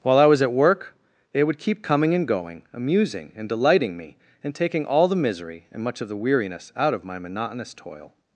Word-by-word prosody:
While 130 +1 +5
I 145 - +9
was 150 -2 +6
at 135 -3 +3
work, 145 +10 +2 0.4
they 140 - +2
would 150 0 -1
keep 215 +6 -3
coming 155 +3 +2
and 175 -3 -1
going, 85 -2 -4
amusing 170 - -1
and 110 0 -10
delighting 115 - +2
me, 80 -4 -15 0.3
and 145 +1 -7
taking 170 -2 -2
all 155 +6 +4
the 195 - -1
misery, 85 - -4
and 110 - -9
much 125 +1 -6
of 120 - -6
the 105 - -8
weariness 105 -6 -2
out - - +1
of - - -12
my 90 0 -10
monotonous 110 +6 -8
toil. - - -17
130 Hz, 215 wpm, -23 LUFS, 105-150 Hz, 0.4 s, I